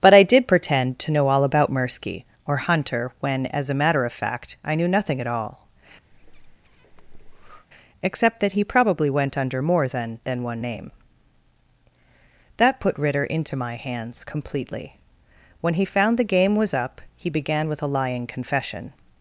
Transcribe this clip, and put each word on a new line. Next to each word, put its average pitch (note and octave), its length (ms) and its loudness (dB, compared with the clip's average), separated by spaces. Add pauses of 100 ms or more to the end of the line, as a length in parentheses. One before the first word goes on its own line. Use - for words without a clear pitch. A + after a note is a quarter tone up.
But G3 140 10
I G3 80 12
did B3 240 6
pretend C3 520 2
to - 120 -2
know D3 160 2
all C3+ 160 4
about C#3+ 280 2
Mirsky B2 540 -4 (220)
or C#3+ 100 -2
Hunter B2+ 640 -2
when, C3+ 260 -2
as C#3 240 -4
a C#3 60 -2
matter D3 280 2
of A#2+ 80 -4
fact, - 540 -8
I D3+ 80 -4
knew E3 140 0
nothing F3+ 340 -2
at A#2+ 60 -6
all, A#2 400 -6 (2250)
except A3+ 360 0
that G3+ 120 0
he G#3 120 0
probably G3+ 460 2
went C#3 280 0
under C3 260 -2
more D#3 260 2
than A#2 380 -6
than B2+ 160 -4
one A#2 200 -6
name. A#2 320 -8 (1700)
That B3+ 220 4
put - 180 0
Ritter C#3+ 260 0
into D#3 320 -2
my A#2+ 200 -6
hands A#2+ 480 -8
completely. - 760 -8 (680)
When E3+ 140 -2
he F#3+ 100 0
found G#3 320 0
the A#3+ 80 0
game G3 300 2
was G#3+ 180 0
up, C3 280 -4 (160)
he - 120 -6
began D3+ 400 -2
with D3+ 140 -4
a D3 60 -2
lying B2+ 400 -2
confession. - 640 -6 (280)